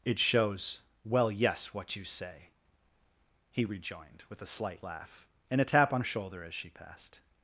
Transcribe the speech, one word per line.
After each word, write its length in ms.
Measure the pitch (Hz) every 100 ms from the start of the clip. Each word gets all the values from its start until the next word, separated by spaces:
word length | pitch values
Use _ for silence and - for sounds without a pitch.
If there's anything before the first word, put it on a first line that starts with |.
"It 140 | - 110
shows 600 | - 120 107 95 - - _ _
well, 240 | 110 123 113
yes 460 | 101 113 85 -
what 200 | 101 92
you 100 | 101
say!" 480 | 95 - 90 78 87 _ _ _ _ _ _ _ _ _ _
he 140 | -
rejoined 580 | 110 98 82 87 78 - -
with 120 | 104
a 60 | 95
slight 340 | - 104 87
laugh, 460 | 92 80 - - - _ _
and 140 | 131
a 40 |
tap 280 | 131 147 143
on 120 | 127
shoulder 400 | 120 113 95 92
as 100 | 85
she 160 | - 87
passed. 520 | - 82 - - - _ _